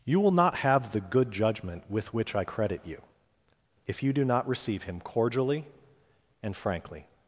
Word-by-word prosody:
You 165 +8 +4
will 200 0 +6
not 180 0 +5
have 135 -4 +3
the 105 -1 -1
good 125 +5 +2
judgment 100 -4 -1
with 110 +2 -4
which 115 -2 -2
I 100 - +1
credit 100 0 -3
you 80 -1 -12 0.9
if - - -6
you 135 0 +3
do 140 0 +2
not 125 -1 +2
receive 120 -7 -2
him 90 -2 -9
cordially 130 - 0 0.7
and - - -6
frankly. - - -6
115 Hz, 175 wpm, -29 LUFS, 105-135 Hz, 0.9 s, will